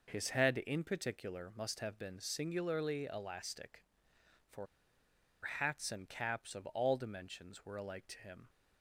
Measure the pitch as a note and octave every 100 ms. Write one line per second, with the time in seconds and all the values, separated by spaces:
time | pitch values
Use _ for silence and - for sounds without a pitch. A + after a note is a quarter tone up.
0 | - G#2 - C3 C3 A#2+ - D3 D#3+ F#3
1 | B2+ G#2 G#2 F2+ F2+ A2 A2 - G#2+ G#2+
2 | G2 F#2 - - D#3 E3+ F3 D#3+ D3+ D3
3 | C#3+ G#2 G2 F2+ - - - - _ _
4 | _ - - - _ - G2 _ _ _
5 | _ _ _ _ - - C#3+ D3+ - G#2+
6 | F#2+ - A#2 A#2 - G2 F#2+ A2+ B2+ C3
7 | A#2+ G2 F#2 - F2+ F#2+ - G2+ G2 F#2+
8 | - - G#2 F2 E2+ _ _ _